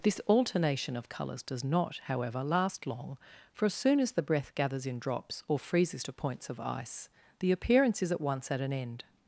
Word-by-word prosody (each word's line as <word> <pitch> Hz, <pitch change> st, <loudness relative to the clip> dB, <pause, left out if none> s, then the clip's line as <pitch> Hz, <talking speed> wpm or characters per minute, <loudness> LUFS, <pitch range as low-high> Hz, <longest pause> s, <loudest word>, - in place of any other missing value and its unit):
This 210 Hz, -2 st, +3 dB
alternation 170 Hz, -, +3 dB
of 120 Hz, 0 st, -9 dB
colours 125 Hz, -, -7 dB
does 130 Hz, -2 st, -6 dB
not, 170 Hz, +5 st, +1 dB
however, 125 Hz, -1 st, -2 dB
last 180 Hz, +6 st, +1 dB
long; 125 Hz, +3 st, -7 dB, 0.4 s
for 215 Hz, -, 0 dB
as 210 Hz, -, +2 dB
soon 275 Hz, +6 st, +4 dB
as 255 Hz, -4 st, +2 dB
the 170 Hz, -, +1 dB
breath 145 Hz, -2 st, -1 dB
gathers 135 Hz, -2 st, -1 dB
in 125 Hz, -2 st, -4 dB
drops, 120 Hz, +1 st, -5 dB
or 150 Hz, -2 st, +1 dB
freezes 175 Hz, -4 st, +1 dB
to 135 Hz, -, -7 dB
points 135 Hz, -2 st, -6 dB
of -, -, -8 dB
ice, -, -, -6 dB, 0.3 s
the 185 Hz, 0 st, +3 dB
appearance 235 Hz, +5 st, +5 dB
is 180 Hz, -1 st, 0 dB
at 175 Hz, -, -1 dB
once 135 Hz, -2 st, -2 dB
at 135 Hz, -1 st, 0 dB
an 135 Hz, 0 st, -2 dB
end. 125 Hz, -3 st, -6 dB
140 Hz, 205 wpm, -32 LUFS, 130-185 Hz, 0.4 s, appearance